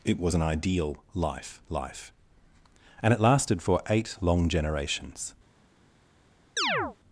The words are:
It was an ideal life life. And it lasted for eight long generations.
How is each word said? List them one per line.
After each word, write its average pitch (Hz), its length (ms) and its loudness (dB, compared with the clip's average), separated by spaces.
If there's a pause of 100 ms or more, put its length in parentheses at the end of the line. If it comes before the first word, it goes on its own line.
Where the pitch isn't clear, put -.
It - 160 0
was 85 160 0
an 82 80 2
ideal 80 540 -2 (180)
life 76 560 -6
life. 67 420 -8 (880)
And 110 100 4
it 113 80 2
lasted 113 420 4
for 92 260 2
eight 110 320 0
long 87 280 4
generations. 78 880 -4 (1800)